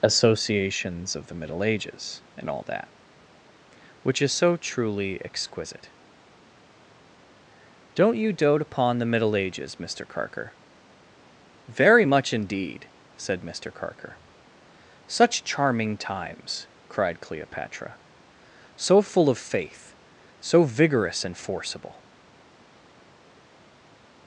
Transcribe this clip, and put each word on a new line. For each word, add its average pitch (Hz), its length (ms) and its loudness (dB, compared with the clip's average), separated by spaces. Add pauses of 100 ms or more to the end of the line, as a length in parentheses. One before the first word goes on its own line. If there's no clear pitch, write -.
associations 101 1120 0
of 71 120 -12
the 87 80 -14
Middle 80 280 -6
Ages, - 580 -4 (160)
and - 120 -8
all 65 180 -8
that, - 200 -8 (1160)
which 131 180 0
is 139 100 0
so 175 260 2
truly 101 680 -4
exquisite. - 640 -10 (2000)
Don't 220 220 4
you 214 140 0
dote 147 300 4
upon 120 380 0
the 120 60 0
Middle 113 300 2
Ages, 95 440 -4
Mister - 260 -10
Carker?" - 500 -8 (1120)
"Very 190 380 6
much, 139 280 4
indeed," 98 560 -4 (280)
said 90 280 -4
Mister - 260 -10
Carker. - 480 -12 (880)
"Such - 380 2
charming 113 540 0
times!" - 680 -10 (200)
cried 87 320 -2
Cleopatra. - 760 -12 (800)
"So 196 260 6
full 175 260 4
of 123 100 2
faith! - 560 -6 (460)
So 170 240 6
vigorous 123 600 2
and 90 120 -6
forcible! - 640 -10 (2250)